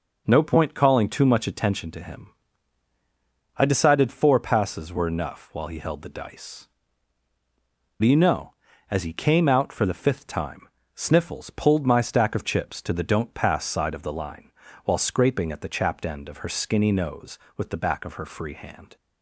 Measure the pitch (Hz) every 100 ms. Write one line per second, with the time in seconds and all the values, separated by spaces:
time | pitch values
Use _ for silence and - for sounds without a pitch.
0 | _ _ - 123 160 165 151 - 135 131
1 | 107 - 135 117 - - 107 98 82 85
2 | - - 104 _ _ _ _ _ _ _
3 | _ _ _ _ _ - 139 135 156 143
4 | 131 - 151 131 - 113 101 - 80 87
5 | 85 82 78 - - 80 78 80 82 73
6 | 73 76 73 - - - - _ _ _
7 | _ _ _ _ _ _ _ _ _ _
8 | 110 143 180 92 - _ _ _ _ 101
9 | 87 82 - 160 160 131 139 - 95 -
10 | 139 131 - - 71 - - _ _ -
11 | - 165 165 67 - - 147 151 131 120
12 | 117 123 107 107 - 95 - - - 85
13 | 82 107 117 - 104 76 - - 78 76
14 | 76 78 71 - _ _ - - - 87
15 | - - 127 127 82 76 - - 85 80
16 | 82 73 71 76 - - - 107 107 95
17 | 82 71 - - _ - 98 87 87 73
18 | 85 - 78 - 80 71 82 - - -
19 | _ _